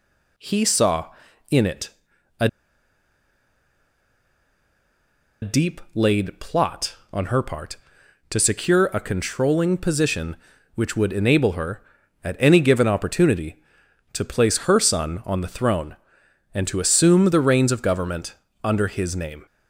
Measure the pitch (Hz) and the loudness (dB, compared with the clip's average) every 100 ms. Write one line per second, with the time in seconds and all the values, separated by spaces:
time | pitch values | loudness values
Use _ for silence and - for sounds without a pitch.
0 | _ _ _ _ - 202 214 - 107 82 | _ _ _ _ -4 -2 0 2 2 0
1 | - - - _ _ 143 101 - - _ | -6 -20 -20 _ _ 2 2 -2 -14 _
2 | _ _ _ _ 113 _ _ _ _ _ | _ _ _ _ -2 _ _ _ _ _
3 | _ _ _ _ _ _ _ _ _ _ | _ _ _ _ _ _ _ _ _ _
4 | _ _ _ _ _ _ _ _ _ _ | _ _ _ _ _ _ _ _ _ _
5 | _ _ _ _ 104 131 170 - - 113 | _ _ _ _ -4 -2 -2 -6 -8 0
6 | 110 104 98 - - 170 107 - - - | 2 2 -2 -8 -4 -2 -2 -4 -12 -12
7 | _ 98 92 127 - 78 80 - _ _ | _ -8 -2 -4 -4 -10 -12 -18 _ _
8 | _ _ _ 110 - 101 - 180 190 104 | _ _ _ -2 0 -2 2 2 2 -2
9 | - 92 - - 131 156 170 180 180 147 | -4 -6 -6 -2 0 2 0 -2 -2 0
10 | 156 - 82 82 _ _ _ - 110 110 | -2 -2 -6 -10 _ _ _ -6 -4 0
11 | 101 101 107 151 120 87 82 104 _ _ | -2 0 2 4 2 -2 -8 -10 _ _
12 | _ _ 92 90 135 175 135 123 113 101 | _ _ -10 2 6 6 6 4 4 0
13 | 87 - 170 92 78 - _ _ _ _ | -2 0 2 2 -4 -12 _ _ _ _
14 | _ - 101 - 113 - - 208 - 90 | _ -10 -6 2 2 2 2 2 2 -2
15 | 78 82 - 95 87 - 123 92 76 - | -4 -8 -6 -6 -6 -2 -2 -2 -4 -16
16 | _ _ _ _ _ 98 95 95 90 - | _ _ _ _ _ -6 -4 -2 0 2
17 | 170 180 190 170 135 127 127 123 95 92 | 4 4 4 2 2 2 2 0 -2 -2
18 | 87 85 - - _ _ 110 107 101 - | -4 -8 -10 -20 _ _ -4 -2 -2 -2
19 | 92 90 80 76 - _ | -6 -6 -8 -12 -20 _